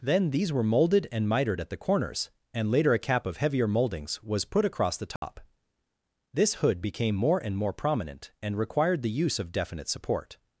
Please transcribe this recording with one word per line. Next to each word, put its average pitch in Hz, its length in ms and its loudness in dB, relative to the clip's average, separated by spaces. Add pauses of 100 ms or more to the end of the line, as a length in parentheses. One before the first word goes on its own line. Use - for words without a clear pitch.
Then 156 300 2
these 160 200 0
were 131 120 2
molded 165 480 4
and 110 160 0
mitered 110 320 2
at 82 100 -6
the 92 80 -6
corners, 160 540 -2 (220)
and 107 180 0
later 143 220 4
a 113 60 2
cap 127 280 0
of 90 100 -4
heavier 139 300 2
moldings 104 560 -2
was 107 220 -2
put 208 200 0
across 98 320 -2
the - 80 -6
top. - 340 -10 (960)
This 196 220 0
hood 98 260 0
became 104 340 -2
more 131 220 2
and 101 180 -4
more 98 180 -2
prominent 90 580 -4 (100)
and 104 160 -4
required 147 460 0
the 113 80 0
use 147 260 -2
of 85 140 -6
definite 85 380 -4
support. - 480 -6 (240)